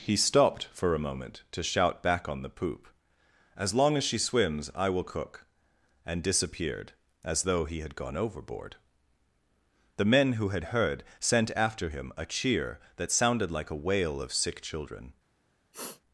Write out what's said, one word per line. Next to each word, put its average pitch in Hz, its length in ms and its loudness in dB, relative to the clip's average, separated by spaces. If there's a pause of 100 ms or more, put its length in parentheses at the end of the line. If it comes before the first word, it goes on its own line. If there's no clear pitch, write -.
He 107 120 2
stopped - 580 4
for 87 220 2
a 76 100 -2
moment 65 460 -8
to - 100 -6
shout 90 400 2
back 87 260 2
on 69 140 -6
the 67 80 -8
poop: 69 380 -6 (680)
"As 95 200 -2
long 147 200 6
as 139 80 2
she 120 140 -2
swims 82 560 2
I 98 160 0
will 92 140 0
cook!" - 420 -8 (640)
and 85 160 -2
disappeared 78 680 -2 (300)
as 80 200 -2
though 90 220 2
he 78 160 -6
had 78 140 -10
gone 67 220 -6
overboard. 95 600 -6 (1200)
The 104 80 2
men 131 280 6
who 110 160 0
had 92 240 -4
heard 82 300 0 (160)
sent 113 320 2
after 110 380 -2
him 69 320 -8
a 82 80 -6
cheer 76 520 0 (180)
that 87 160 -4
sounded 117 400 2
like 78 180 -4
a 80 60 -4
wail 80 440 2
of 65 140 -6
sick - 280 -2
children. 64 520 -10 (1000)